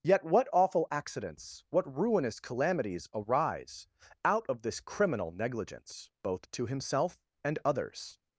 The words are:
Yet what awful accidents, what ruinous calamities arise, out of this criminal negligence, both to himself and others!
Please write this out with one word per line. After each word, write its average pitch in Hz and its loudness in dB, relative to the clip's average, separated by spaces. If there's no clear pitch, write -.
Yet 180 4
what 190 4
awful 180 4
accidents, 104 -6
what 175 2
ruinous 151 2
calamities 123 0
arise, 107 -2
out 208 2
of 120 -4
this 113 -4
criminal 117 0
negligence, 104 -6
both 92 -4
to 117 -4
himself 139 -2
and 151 -2
others! - -2